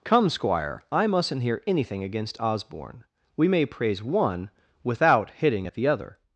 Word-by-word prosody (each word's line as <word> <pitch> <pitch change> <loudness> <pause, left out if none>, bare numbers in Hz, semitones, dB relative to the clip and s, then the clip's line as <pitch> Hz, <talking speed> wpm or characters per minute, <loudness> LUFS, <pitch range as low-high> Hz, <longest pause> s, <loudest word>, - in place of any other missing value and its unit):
"Come, 225 -6 +5
Squire, 75 - -2
I 210 - +3
mustn't 175 - 0
hear 115 -1 -1
anything 130 - -1
against 110 +3 -6
Osborne; 110 +2 -5 0.3
we 155 +2 +5
may 175 -6 +3
praise 110 -5 -3
one, 110 - -1 0.3
without 125 +7 +4
hitting 105 - 0
at 90 - -9
the - - -2
other. - - -1
120 Hz, 160 wpm, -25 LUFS, 105-165 Hz, 0.3 s, Come